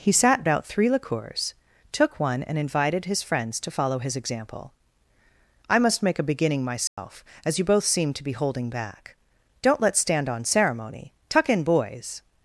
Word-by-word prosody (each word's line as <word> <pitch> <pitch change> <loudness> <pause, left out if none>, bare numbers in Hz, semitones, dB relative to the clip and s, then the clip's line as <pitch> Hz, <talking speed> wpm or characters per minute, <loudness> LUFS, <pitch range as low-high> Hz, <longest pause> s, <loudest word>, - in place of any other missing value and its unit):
He 205 - +3
sat 250 +4 +6
out 150 -2 +2
three 210 +3 +1
liqueurs, 270 0 -3 0.4
took 300 - +1
one 135 -1 -1
and 155 - -5
invited 150 +5 -1
his 200 0 -1
friends 115 0 -2
to - - -7
follow 135 -5 -2
his 135 +1 -4
example. 120 -3 -8 1.0
"I 225 - +5
must 230 -1 +3
make 180 -4 0
a - - 0
beginning 150 -2 0
myself, 125 -3 -5 0.2
as 160 +2 0
you 185 - +1
both 205 +1 +4
seem 175 -7 +2
to 140 - -9
be 140 - -5
holding 130 -2 -4
back. 115 -5 -10 0.5
Don't 270 0 +4
let's 210 -2 +4
stand 150 -6 +1
on 115 -1 -5
ceremony! 130 - 0 0.2
Tuck 315 -1 +4
in 195 -11 +2
boys!" 160 -7 -1
150 Hz, 180 wpm, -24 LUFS, 130-200 Hz, 1.0 s, sat